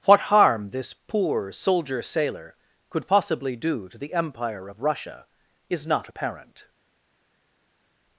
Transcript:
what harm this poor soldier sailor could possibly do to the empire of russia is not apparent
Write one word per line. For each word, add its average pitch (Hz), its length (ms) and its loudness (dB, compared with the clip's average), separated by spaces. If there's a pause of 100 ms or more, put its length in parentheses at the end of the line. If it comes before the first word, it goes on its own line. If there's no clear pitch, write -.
what 196 260 6
harm 127 380 4
this 127 260 -4
poor 135 560 -2
soldier 139 500 0
sailor 110 540 -2 (340)
could - 180 -4
possibly 139 520 2
do 127 320 -2
to - 80 -18
the 151 160 -8
empire 117 560 -4
of 98 120 -14
russia 110 460 -2 (440)
is 156 180 -2
not 143 200 0
apparent - 600 -8 (1500)